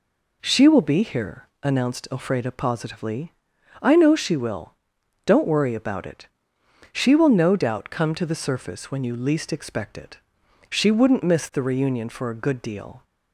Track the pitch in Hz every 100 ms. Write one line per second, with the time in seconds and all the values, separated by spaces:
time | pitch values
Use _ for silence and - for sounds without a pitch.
0 | _ _ _ _ - - 285 302 151 151
1 | 226 127 95 - _ _ 143 135 123 123
2 | - 135 - 131 123 - 127 117 113 -
3 | 110 110 170 _ _ _ _ - 240 330
4 | 311 311 - 156 117 95 73 _ _ _
5 | _ _ - 226 233 151 135 113 113 95
6 | - - - _ _ _ _ _ _ -
7 | 240 302 320 202 165 196 127 107 - -
8 | 156 160 156 165 - 127 - 90 - 135
9 | 123 120 127 156 - 160 - 117 104 -
10 | - - _ _ _ _ _ - 208 220
11 | 262 262 170 165 - 151 131 131 135 123
12 | 110 - 123 113 143 127 120 101 - -
13 | _ _ _